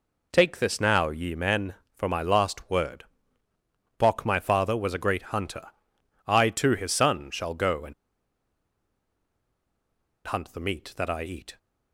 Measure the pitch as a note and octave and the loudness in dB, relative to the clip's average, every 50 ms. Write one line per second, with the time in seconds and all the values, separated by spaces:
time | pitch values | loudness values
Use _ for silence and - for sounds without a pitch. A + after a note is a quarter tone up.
0 | _ _ _ _ _ _ - - F3+ F3 - - B2 G2 - - G#2 G#2+ G#2+ F#2 | _ _ _ _ _ _ 4 4 4 4 2 -2 -2 -2 0 0 2 4 4 4
1 | E2 D#2 D#2 D#2 F2 F2 E2 D#2+ F2 F#2+ G#2+ G#2+ G2 G2 - _ _ _ _ _ | 2 0 -2 -4 -6 -6 -4 -2 0 0 0 0 -2 -6 -10 _ _ _ _ _
2 | G#2 F2+ F2 E2+ D#2+ F2 G2 G#2 G2+ F#2+ - - - _ F#2 F2+ D#2+ B1+ B1+ - | -2 -2 -2 -2 0 2 2 2 2 0 -4 -12 -8 _ 0 0 0 -2 -8 -16
3 | - _ _ _ _ _ _ _ _ _ _ _ _ _ _ _ _ _ _ _ | -20 _ _ _ _ _ _ _ _ _ _ _ _ _ _ _ _ _ _ _
4 | A2+ A2+ - - - A2+ G2 F#2 - - G2+ G2 F#2+ G2 A2+ A#2 G2 F#2+ F2+ F2+ | 4 4 4 2 -2 -2 -2 0 2 2 2 2 2 0 -2 -2 -2 -4 -4 -2
5 | - G2+ F#2+ F2+ - - - G#2 F#2+ - - - - - _ _ _ _ _ _ | 0 0 -2 -2 -4 -4 -4 -4 -4 -4 -10 -14 -14 -16 _ _ _ _ _ _
6 | _ _ _ _ _ - G#2 A2+ A#2 A2+ G2+ - - C#3 A#2 F#2 F#2+ F2 - - | _ _ _ _ _ 2 4 4 4 4 2 2 2 2 2 2 -2 -4 0 2
7 | B2+ D3 A2+ D#2 C#2+ C#2 - - F2+ E2+ E2 E2 G2 F#2 E2+ D2 D2 D2+ D2 _ | 2 2 2 -2 -6 -12 -10 -8 -6 -6 -4 0 0 0 0 0 -6 -14 -18 _
8 | _ _ _ _ _ _ _ _ _ _ _ _ _ _ _ _ _ _ _ _ | _ _ _ _ _ _ _ _ _ _ _ _ _ _ _ _ _ _ _ _
9 | _ _ _ _ _ _ _ _ _ _ _ _ _ _ _ _ _ _ _ _ | _ _ _ _ _ _ _ _ _ _ _ _ _ _ _ _ _ _ _ _
10 | _ _ _ _ _ - - G2 F2 - - E2+ E2 F#2+ F#2+ - _ - - - | _ _ _ _ _ -6 -6 -6 -6 -8 -12 -8 -6 -6 -6 -6 _ -18 -8 -6
11 | F#2 E2 E2+ D#2+ E2 F2+ F#2 D#2 - - - _ _ _ _ _ _ _ | -4 -4 -4 -6 -6 -8 -10 -12 -14 -18 -20 _ _ _ _ _ _ _